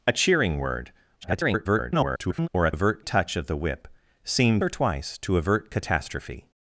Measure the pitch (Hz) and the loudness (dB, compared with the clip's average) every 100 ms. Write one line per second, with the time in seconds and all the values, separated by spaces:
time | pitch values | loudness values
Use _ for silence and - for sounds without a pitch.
0 | - 123 - 175 104 73 67 62 62 _ | 0 2 2 4 2 0 -2 -4 -8 _
1 | _ _ - 95 156 104 - 107 123 165 | _ _ -6 -2 0 0 2 0 2 0
2 | 131 - 95 90 165 90 82 76 101 107 | 0 -2 -2 -2 -2 2 2 2 0 0
3 | - 107 90 90 78 76 80 64 - - | 0 0 0 -4 -4 -2 -2 -4 -12 -20
4 | _ _ - - 120 110 98 - 127 71 | _ _ -6 2 4 4 0 0 -2 -2
5 | - - - 90 80 104 - 107 - 82 | -8 -10 0 0 2 -2 -2 -8 -2 -4
6 | - - - - _ _ | -4 -12 -10 -16 _ _